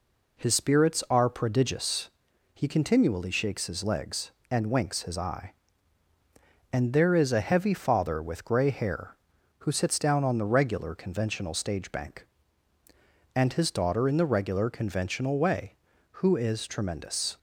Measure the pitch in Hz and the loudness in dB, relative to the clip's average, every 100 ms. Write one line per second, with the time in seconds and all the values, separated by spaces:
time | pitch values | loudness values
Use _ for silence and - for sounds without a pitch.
0 | _ _ _ _ 120 - - 147 160 - | _ _ _ _ -2 0 4 4 4 2
1 | - 123 120 - 120 113 127 - - - | 2 4 4 2 0 2 0 -2 -4 -6
2 | - _ _ _ _ _ 147 160 143 240 | -8 _ _ _ _ _ -2 0 4 4
3 | 190 90 92 - 107 92 - 87 98 87 | 4 2 -2 -2 -4 -4 -6 -4 -2 -2
4 | - - - _ _ 123 107 131 95 - | -4 -8 -10 _ _ -2 0 0 0 -6
5 | - 87 90 - 95 _ _ _ _ _ | -6 -6 -6 -6 -12 _ _ _ _ _
6 | _ _ _ _ _ _ _ 127 120 139 | _ _ _ _ _ _ _ 0 2 4
7 | 175 175 135 113 - 180 202 185 - 113 | 4 4 4 2 2 2 2 -2 2 2
8 | 85 78 80 82 - 117 139 127 104 82 | 2 -2 -4 -10 0 2 2 0 -2 -4
9 | - _ _ _ _ _ - - 170 - | -8 _ _ _ _ _ -4 -2 -2 0
10 | 147 143 135 120 104 123 139 101 80 80 | 2 2 2 0 2 2 2 -2 -6 -8
11 | 95 87 107 - 92 80 - 98 82 69 | -6 -4 -4 -4 -6 -4 -4 -4 -6 -8
12 | 76 - _ _ _ _ _ _ _ _ | -10 -14 _ _ _ _ _ _ _ _
13 | _ _ _ 131 127 147 165 - 87 87 | _ _ _ 0 2 2 -2 0 0 2
14 | 135 151 165 107 101 95 113 - 110 92 | 0 2 2 0 0 -2 -2 -2 -4 -2
15 | 95 - 131 139 170 110 98 _ _ _ | -4 -4 -4 0 0 -2 -6 _ _ _
16 | _ - 190 156 117 110 - - 98 78 | _ -2 0 2 0 -2 -6 -4 -4 -6
17 | - - - - | -8 -6 -6 -6